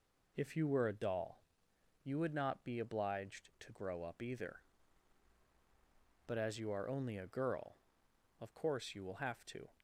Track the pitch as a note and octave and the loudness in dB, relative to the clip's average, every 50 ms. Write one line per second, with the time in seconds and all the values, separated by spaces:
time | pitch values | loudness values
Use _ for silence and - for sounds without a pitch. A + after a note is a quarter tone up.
0 | _ _ _ _ _ _ _ - C#3+ - - D#3+ D#3 D3 C#3 C3+ A#2+ A2 G2+ G#2+ | _ _ _ _ _ _ _ -4 -4 -2 0 2 4 4 6 6 6 4 2 2
1 | - G2+ F#2 F2+ E2+ - - - - _ _ _ _ _ _ _ _ _ _ _ | 2 2 2 2 0 -2 -6 -18 -20 _ _ _ _ _ _ _ _ _ _ _
2 | _ C3+ C#3 D3+ E3 E3 D3+ D3+ C#3 C3+ - - _ C3 A#2+ A#2 A2+ A2+ A2 G#2+ | _ 0 2 2 2 2 2 2 2 2 0 0 _ -2 0 0 0 2 2 2
3 | G#2 G2+ G2+ G2 G2 G2 - - - - _ _ - - A#2 - G2+ F#2+ F2+ E2+ | 4 4 2 2 0 -4 -8 -12 -14 -18 _ _ -16 -16 -10 -4 -2 -2 -2 -2
4 | E2+ E2 - - A#2+ A#2+ B2+ A#2+ F#2+ - - - - - _ _ - _ _ _ | -4 -6 -6 -4 -4 -4 -2 -2 -4 -6 -6 -12 -20 -20 _ _ -20 _ _ _
5 | _ _ _ _ _ - _ _ _ _ _ _ _ _ _ _ _ _ _ - | _ _ _ _ _ -20 _ _ _ _ _ _ _ _ _ _ _ _ _ -20
6 | _ _ _ _ _ - A#2+ A2+ A2 A2 G#2 A2+ A2+ G#2+ G2+ G2 G2 A2+ C3+ C#3 | _ _ _ _ _ -2 0 2 2 0 0 -2 0 0 0 0 0 0 0 0
7 | C3 B2 G#2+ G2 F#2 F2+ - B2+ C3 B2+ G2+ - - - - - _ _ _ _ | 0 -2 -2 -4 -6 -4 -2 0 2 2 2 0 -2 -8 -14 -18 _ _ _ _
8 | _ _ _ _ _ _ _ _ A#2 - _ - - D#3+ C#3+ A#2+ - - - G#2 | _ _ _ _ _ _ _ _ -12 -12 _ 0 2 2 2 2 -2 -6 -8 -6
9 | F#2+ F#2 F#2+ - C#3 B2+ A#2 - - - - - - - - _ | -6 -6 -4 -2 -2 -4 -4 -4 -10 -12 -12 -12 -12 -12 -16 _